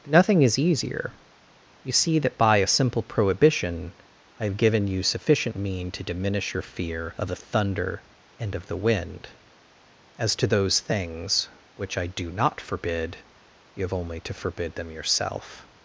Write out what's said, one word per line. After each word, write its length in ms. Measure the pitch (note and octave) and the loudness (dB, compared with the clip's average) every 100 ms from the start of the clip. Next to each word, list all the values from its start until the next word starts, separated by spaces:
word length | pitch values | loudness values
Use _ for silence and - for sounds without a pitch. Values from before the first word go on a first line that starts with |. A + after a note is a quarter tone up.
"Nothing 360 | - D#3 F#3 F#3+ | 6 6 6 6
is 160 | C3 A#2 | 6 4
easier. 560 | E3 C#3 - - - - - - _ _ _ - | 2 2 -2 -6 -8 -10 -20 -20 _ _ _ -14
You 80 | C3+ | -2
see 280 | - - D#3+ | 0 2 2
that 200 | C3+ - | 0 4
by 200 | A2 G#2+ | 6 6
a 100 | F#2+ | 4
simple 340 | - B2+ A#2 | 4 2 2
prohibition, 920 | - - G2 F#2 D3+ - F2 E2 F2 - - _ _ - | -2 2 2 6 4 4 -4 -4 -8 -12 -20 _ _ -6
I 60 | G#2+ | -4
have 120 | G2+ | 2
given 300 | A2+ G#2+ G2+ | 4 4 2
you 160 | F#2+ | 0
sufficient 520 | F2+ - - D3 B2 G2 | -2 -2 2 2 2 -4
mean 360 | G2+ F#2 F2+ | -4 -4 -6
to 120 | - | -8
diminish 500 | F#2+ F2+ G2 G2+ - | -6 -2 0 -2 -2
your 80 | F#2 | -6
fear 520 | - - E2+ E2 E2 - | -6 -6 -6 -4 -8 -6
of 120 | F2+ | -6
the 80 | |
thunder, 680 | F2 - A#2 G2+ F#2 F#2 F2+ - _ _ - | -6 -2 0 0 -2 -4 -6 -14 _ _ -10
and 160 | A2 | -6
of 120 | F#2+ - | -6 -6
the 100 | E2+ | -2
wind; 520 | G#2+ G#2 E2+ E2 - - - - _ _ _ _ _ - | 0 0 -2 -12 -16 -20 -20 -20 _ _ _ _ _ -4
as 160 | A2+ - | -4 0
to 100 | G#2+ | 2
those 320 | G#2 G2 - | 2 2 0
things 680 | - G#2+ E2+ E2 E2+ - - - _ | -2 -4 -4 -8 -4 -4 -4 -16 _
which 220 | - G2 - | -10 -6 -4
I 100 | F2 | -4
do 240 | F2 E2+ | -6 -6
not 300 | F#2 C#3 - | 0 -2 -2
forbid, 580 | - F2 E2+ E2 E2 - - - _ _ _ | -8 -6 -2 -2 -4 -8 -20 -20 _ _ _
you 80 | - | -6
have 100 | F#2 | -4
only 280 | F#2 E2+ E2 | -2 -4 -8
to 140 | - | -10
forbid 420 | G2 F#2 - E2+ E2 | -6 -6 -4 -6 -6
them 160 | E2 | -10
yourself." 720 | D#2+ - - - - - - - - | -8 -4 -2 -2 -6 -10 -20 -20 -20